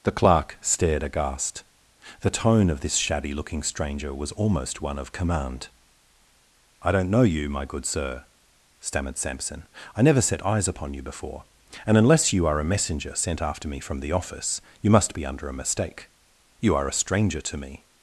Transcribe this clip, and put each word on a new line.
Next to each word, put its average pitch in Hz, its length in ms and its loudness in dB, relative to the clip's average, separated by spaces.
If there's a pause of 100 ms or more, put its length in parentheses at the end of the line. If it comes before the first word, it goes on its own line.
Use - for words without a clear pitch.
The 104 80 2
clerk 87 500 4
stared 78 420 0
aghast. 71 600 -4 (580)
The 98 100 0
tone 110 400 4
of 69 100 -4
this - 140 -2
shabby 71 400 -2
looking 76 260 -6
stranger 71 540 -6
was 71 160 -6
almost 95 500 -2
one 71 160 -6
of 67 140 -10
command. 71 560 -4 (1120)
"I 87 100 0
don't 92 200 2
know 117 100 4
you, 78 300 2
my 69 140 -6
good 69 200 -8
sir," 65 400 -4 (540)
stammered 67 380 -6
Sampson; 71 500 -8 (300)
"I 107 60 4
never 139 180 6
set - 260 -2
eyes 107 220 2
upon 71 240 -6
you 69 100 -10
before; - 400 -10 (420)
and 110 120 6
unless 135 340 6
you 87 160 4
are 76 140 2
a 78 100 0
messenger 76 460 -2
sent 82 240 -2
after 78 260 -6
me 69 140 -8
from - 180 -6
the 71 140 -4
office, - 480 -4 (200)
you 107 80 2
must 107 240 6
be 78 120 -6
under 69 240 -8
a 65 100 -8
mistake. - 500 -6 (520)
You 87 160 4
are 69 100 0
a - 120 -2
stranger 92 420 2
to - 160 -8
me!" 69 280 -12 (180)